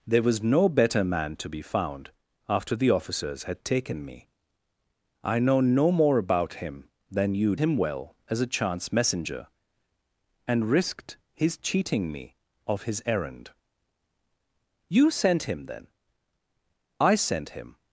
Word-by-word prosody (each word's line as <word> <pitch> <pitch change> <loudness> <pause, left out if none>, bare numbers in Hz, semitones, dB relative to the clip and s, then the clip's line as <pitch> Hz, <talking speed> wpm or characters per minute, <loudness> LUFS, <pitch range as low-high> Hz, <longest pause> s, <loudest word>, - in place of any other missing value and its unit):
"There 115 +1 +4
was 115 -2 +2
no 140 - +5
better 115 - +3
man 80 -4 -2
to - - -8
be 75 0 -9
found, 75 -8 -5 0.4
after - - -1
the - - +2
officers 70 -1 -1
had - - -8
taken 125 - -2
me 65 -3 -16 1.0
I 115 - 0
know 130 +2 +4
no 135 +6 +4
more 150 -6 +4
about 90 -5 0
him 70 -6 -11 0.2
than 100 0 -1
you 105 -1 +1
him 155 0 +1
well - - -3
as 110 +2 -2
a 125 - +1
chance 95 -7 -3
messenger, 105 -8 0 1.0
and 115 -2 0
risked 170 +6 0 0.2
his 160 +1 0
cheating 155 - -2
me 65 -4 -13 0.3
of 105 -1 -3
his 110 -3 -4
errand." 75 - -4 1.4
"You 270 - +6
sent 180 - +2
him, 70 -2 -6
then!" - - -12 1.1
"I - - +6
sent - - 0
him." - - -14
110 Hz, 145 wpm, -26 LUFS, 85-130 Hz, 1.4 s, You